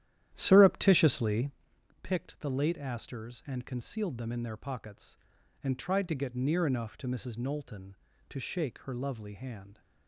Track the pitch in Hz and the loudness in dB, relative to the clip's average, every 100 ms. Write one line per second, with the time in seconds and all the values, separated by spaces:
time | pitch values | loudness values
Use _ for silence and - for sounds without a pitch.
0 | _ _ _ - - 196 196 - - 185 | _ _ _ -4 8 10 10 8 4 6
1 | 160 - 113 107 139 - _ _ _ - | 6 4 0 0 -2 -6 _ _ _ -14
2 | - 180 - - 147 131 151 170 139 120 | -4 -4 -4 -8 -4 0 0 -2 -6 -6
3 | - 120 113 120 - 127 - 127 - 220 | -8 -10 -10 -12 -6 -6 -4 -8 -6 -4
4 | 196 117 113 120 117 110 139 127 107 101 | -4 -4 -4 -4 -4 -6 -8 -8 -10 -16
5 | - - _ _ _ _ 135 127 - 190 | -20 -20 _ _ _ _ -4 -4 0 0
6 | 180 143 131 120 131 175 160 127 113 - | 0 -4 -2 0 0 2 2 0 -2 -6
7 | 127 127 127 113 127 147 - 101 95 - | -6 -4 -6 -4 -4 -4 -8 -12 -14 -18
8 | _ _ _ 139 - 180 143 - - 123 | _ _ _ -8 -6 -4 -4 -4 -8 -4
9 | 139 117 104 98 131 107 98 104 _ _ | -4 -6 -10 -10 -10 -10 -14 -20 _ _